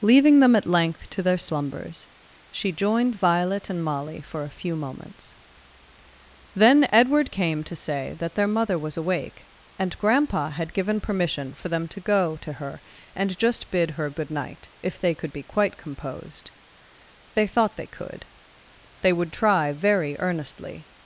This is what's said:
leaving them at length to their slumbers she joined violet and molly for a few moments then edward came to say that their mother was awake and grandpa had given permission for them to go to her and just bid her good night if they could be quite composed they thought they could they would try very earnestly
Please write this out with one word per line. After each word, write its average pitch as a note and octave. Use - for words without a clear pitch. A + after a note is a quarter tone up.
leaving C#4
them B3+
at G#3
length E3
to -
their F3+
slumbers D3+
she -
joined A3
violet F3+
and F3
molly D3+
for D3+
a D3
few E3+
moments -
then C4
edward C4
came D#3+
to E3
say C#3+
that E3
their G3+
mother G#3+
was D3+
awake E3
and F#3
grandpa G#3
had D#3+
given G3+
permission E3+
for -
them E3
to F3+
go F#3
to D3
her C#3+
and F#3+
just -
bid E3+
her D3
good D3+
night -
if -
they F3
could D#3
be E3
quite -
composed -
they G#3+
thought G#3+
they -
could -
they F#3
would E3+
try F3
very D#3
earnestly E3